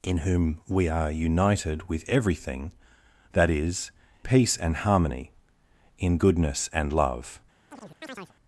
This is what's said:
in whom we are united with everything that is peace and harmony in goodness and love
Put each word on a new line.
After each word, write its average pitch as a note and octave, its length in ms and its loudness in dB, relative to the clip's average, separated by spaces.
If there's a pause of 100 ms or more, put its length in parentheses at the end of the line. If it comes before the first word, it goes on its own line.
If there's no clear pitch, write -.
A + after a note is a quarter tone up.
in F2+ 160 0
whom E2+ 480 0
we F#2+ 200 2
are D#2+ 240 -2
united E2 760 0
with D#2+ 220 -4
everything E2 640 -2 (640)
that E2+ 160 4
is E2 420 -2 (300)
peace B2+ 340 4
and E2+ 220 -2
harmony D#2+ 560 0 (640)
in F2 200 0
goodness E2+ 540 2
and D2+ 220 -2
love B1+ 480 -2 (1080)